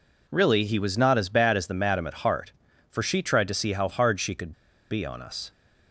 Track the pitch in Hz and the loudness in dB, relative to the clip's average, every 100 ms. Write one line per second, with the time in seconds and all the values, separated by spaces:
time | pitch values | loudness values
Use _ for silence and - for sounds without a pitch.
0 | _ _ _ 156 190 107 104 110 101 101 | _ _ _ 2 4 4 2 0 0 2
1 | 131 123 95 113 117 101 - 92 101 95 | 4 4 2 4 4 2 -2 -2 0 0
2 | 78 - 117 80 - _ _ _ _ - | -4 -2 -2 -2 -6 _ _ _ _ -6
3 | 110 190 180 120 101 98 110 98 95 - | -2 -2 0 0 0 -2 -4 -2 -2 2
4 | 123 101 - 92 87 78 _ _ _ 110 | 2 2 -4 -8 -10 -14 _ _ _ -6
5 | 76 62 62 - - _ _ _ _ | -6 -10 -12 -14 -14 _ _ _ _